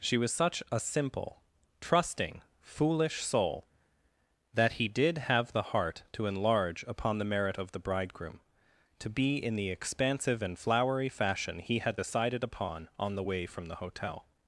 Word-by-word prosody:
She 105 +5 +3
was 120 -1 +2
such 170 +1 +2
a 115 - +2
simple, 140 0 -2 0.4
trusting, - - +2 0.2
foolish 160 +1 +1
soul - - +1 0.9
that 115 0 +5
he 115 - +2
did 150 +10 +3
have 120 -3 +2
the - - +3
heart - - -1
to 110 - -3
enlarge 100 -3 +2
upon 110 -1 -1
the 105 - -1
merit 100 -2 0
of 95 -1 -6
the 95 - -7
bridegroom 95 0 -4 0.6
to - - -7
be 135 +5 +2
in 115 -5 -2
the 100 -2 -1
expansive 130 +4 0
and 90 -3 -4
flowery 130 +5 +2
fashion 95 -7 -1
he 115 +6 0
had 115 -2 -1
decided 120 +4 0
upon 85 -8 -5
on 100 0 -2
the 95 - -2
way 95 -2 -2
from 85 0 -10
the 80 +1 -9
hotel. 90 0 -8
110 Hz, 165 wpm, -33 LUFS, 95-125 Hz, 0.9 s, that